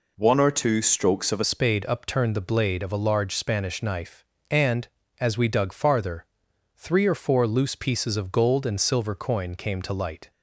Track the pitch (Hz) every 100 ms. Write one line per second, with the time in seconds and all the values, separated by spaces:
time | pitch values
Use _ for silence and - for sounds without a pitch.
0 | _ - 110 135 143 143 117 110 - -
1 | 95 95 - 104 104 - 123 104 - 120
2 | - 135 117 104 95 110 104 90 92 104
3 | 107 104 101 - - 107 95 - 110 90
4 | 85 - _ _ _ 147 139 117 117 _
5 | _ _ 120 110 117 107 95 - 151 131
6 | 92 85 _ _ _ _ _ _ - 180
7 | 202 170 - 127 120 120 135 - - 120
8 | 120 104 92 117 117 135 131 101 - 123
9 | 107 101 - 110 90 90 107 95 - 98
10 | 87 80 - _